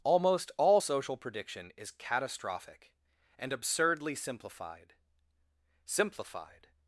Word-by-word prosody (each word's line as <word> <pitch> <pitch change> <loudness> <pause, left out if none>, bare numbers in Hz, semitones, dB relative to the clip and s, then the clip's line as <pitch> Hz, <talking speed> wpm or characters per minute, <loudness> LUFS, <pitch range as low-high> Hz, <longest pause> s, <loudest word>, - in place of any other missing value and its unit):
Almost 180 +1 +4
all 200 +2 +7
social 135 -6 -2
prediction 90 0 -10
is - - -12
catastrophic - - -5 0.4
and 130 +3 -8
absurdly 155 +4 +1
simplified 130 -4 -10 0.9
simplified. 75 - -3
145 Hz, 85 wpm, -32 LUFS, 130-175 Hz, 0.9 s, all